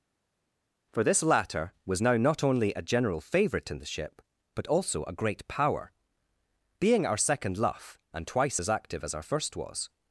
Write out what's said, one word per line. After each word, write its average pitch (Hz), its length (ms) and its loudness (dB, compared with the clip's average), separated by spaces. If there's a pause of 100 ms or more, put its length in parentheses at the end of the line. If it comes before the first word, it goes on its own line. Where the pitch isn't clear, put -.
(920)
For 113 120 0
this 196 180 4
latter 101 520 2 (120)
was 92 160 -2
now 120 160 6
not 123 260 2
only 127 300 2
a - 80 -6
general 98 400 0
favourite 170 500 0
in 73 80 -6
the - 60 -14
ship, - 360 -8 (340)
but - 120 -6
also 151 360 0
a - 100 -8
great 107 340 -4
power; 135 440 -2 (880)
being 208 260 4
our 104 120 0
second 101 420 -2
luff, - 400 -4 (120)
and 82 140 -8
twice 131 340 0
as 87 120 -2
active 90 340 -2
as 76 100 -8
our 78 100 -8
first - 340 -4
was. - 320 -8 (220)